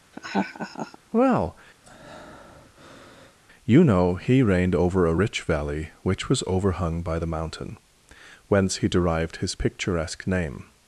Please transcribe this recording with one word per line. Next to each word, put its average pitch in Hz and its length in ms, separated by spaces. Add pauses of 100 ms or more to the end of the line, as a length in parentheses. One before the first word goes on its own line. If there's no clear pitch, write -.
(1120)
"Well, 220 460 (2000)
you 131 180
know 90 300
he 123 300
reigned 92 320
over 87 320
a 82 80
rich 95 300
valley 76 480 (120)
which 95 260
was 135 200
overhung 92 520
by 82 200
the 82 80
mountain 80 500 (680)
whence 95 300
he 104 120
derived 82 480
his 98 160
picturesque - 760
name. 82 420 (160)